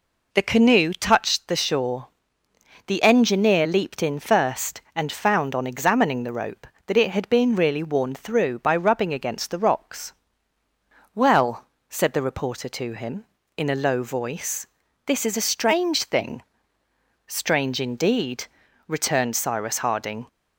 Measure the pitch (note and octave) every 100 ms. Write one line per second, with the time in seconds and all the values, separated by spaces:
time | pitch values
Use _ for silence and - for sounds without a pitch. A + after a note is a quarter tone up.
0 | _ _ _ - - A3+ A#3 A3+ D#3+ F3+
1 | - A3 - - - E3+ - D3 B2 B2
2 | B2+ _ _ _ _ _ _ - - G3
3 | A3 B3 A#3 G3 A3 F#3 D#3+ F#3+ F#3 -
4 | D#3+ C#3+ - G#3 C3 B2+ - - _ -
5 | D3+ - G#3 G3+ C#3 C3 B2+ B2 D3+ A#3
6 | F#3 B2+ A#2+ A#2 A2 A2 - _ - G3
7 | G#3+ F#3+ G3 A#3+ B3 G#3 D#3+ D3 D#3+ D3
8 | B2+ C3+ - A#3 D#3 A#2+ D3+ E3+ F#3 A#3
9 | F#3 C#3 B2 - - F3 G#3 C#3+ _ -
10 | - _ _ _ _ _ _ _ _ _
11 | _ G3+ C4+ F3+ B2 A#2 _ _ _ -
12 | D#3 D3+ C3 - C3+ A#2 B2+ - B2 A2
13 | A#2 F3+ - _ _ - D3 C#3 C#3 B2
14 | B2 C3 A#2+ D#3+ - - - _ _ _
15 | - C#4 A3+ G#3+ - - A#3 E4+ F4+ D4+
16 | - C3 - B2+ _ _ _ _ _ _
17 | _ _ _ - - D3+ C3+ B2+ B2+ A#2+
18 | F3 B3 C3+ B2 - _ _ _ - D#3
19 | - C#3 B2 A2+ C3 A#2 A2 - B2+ A2
20 | A2 G#2+ B2 _ _